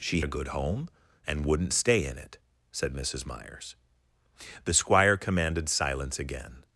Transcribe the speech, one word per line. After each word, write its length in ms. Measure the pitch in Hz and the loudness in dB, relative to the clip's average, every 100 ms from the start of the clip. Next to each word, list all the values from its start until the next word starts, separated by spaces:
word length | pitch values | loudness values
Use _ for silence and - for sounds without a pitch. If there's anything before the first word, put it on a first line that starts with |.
'She 200 | - 87 | 0 -2
a 60 | 73 | -2
good 200 | 69 69 | -4 -4
home 400 | 71 71 110 170 _ _ _ - | -2 -2 -2 -6 _ _ _ -6
and 180 | 76 | -2
wouldn't 300 | 73 78 90 | 2 2 2
stay 320 | - - 113 67 | 0 4 2 2
in 100 | 64 | -8
it,' 220 | - - _ _ _ | -16 -20 _ _ _
said 240 | - 67 | -6 -4
Missus 320 | 67 67 65 67 | -4 -6 -6 -8
Myers. 480 | 60 - - - - _ _ _ _ _ _ - - | -12 -14 -16 -18 -20 _ _ _ _ _ _ -18 -6
The 100 | - | 2
squire 440 | 85 - 95 98 98 | 2 6 8 8 4
commanded 500 | - 90 80 82 78 | 2 2 2 0 -2
silence 520 | - 71 67 67 - | 0 0 -2 -4 -6
again. 440 | 69 65 52 62 _ | -6 -8 -12 -18 _